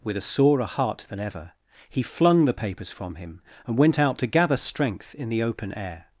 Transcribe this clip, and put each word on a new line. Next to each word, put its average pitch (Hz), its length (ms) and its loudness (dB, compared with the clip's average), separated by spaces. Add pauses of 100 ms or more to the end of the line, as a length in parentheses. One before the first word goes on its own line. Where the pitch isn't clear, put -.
With 104 140 -4
a 95 40 -4
sorer 135 440 4
heart 110 440 -4
than 98 100 -8
ever, 90 320 -8 (380)
he 135 120 -2
flung 170 440 4
the 123 100 2
papers 95 340 -8
from 87 260 -10
him 85 260 -14 (260)
and 117 100 -2
went 147 220 4
out 143 200 0
to 139 80 -2
gather 160 300 2
strength - 560 -4
in 143 160 -8
the 113 140 0
open 110 300 -4
air. 90 320 -10 (160)